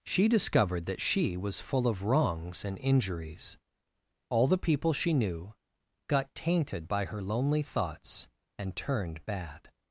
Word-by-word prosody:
She 195 +3 +3
discovered 100 - +4
that - - -4
she 90 - +2
was 100 +1 -1
full 130 -2 0
of 100 -5 -1
wrongs 90 - +1
and 95 -1 -5
injuries. 95 -13 0 0.7
All 115 +3 +4
the 185 - +4
people 160 -2 +1
she 170 +3 +1
knew, 100 - -1 0.5
got 135 -1 0
tainted 160 - -1
by 100 +1 0
her 105 +2 -7
lonely 130 +10 0
thoughts 145 - -3 0.3
and 95 -2 -6
turned 85 - -3
bad. 90 -7 -7
105 Hz, 145 wpm, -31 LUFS, 90-140 Hz, 0.7 s, discovered